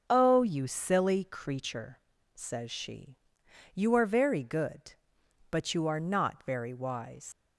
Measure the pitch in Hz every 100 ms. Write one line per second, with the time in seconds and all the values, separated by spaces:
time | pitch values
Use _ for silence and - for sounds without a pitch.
0 | _ 254 254 254 240 143 131 - - 185
1 | 190 190 185 - - 135 - 117 110 127
2 | _ _ _ - - 120 117 - - 110
3 | 92 127 _ _ _ - - - 220 240
4 | 220 226 285 190 117 156 147 - - -
5 | _ _ _ _ _ 165 - 175 156 156
6 | 170 202 139 - - 127 117 127 131 123
7 | 123 127 - - _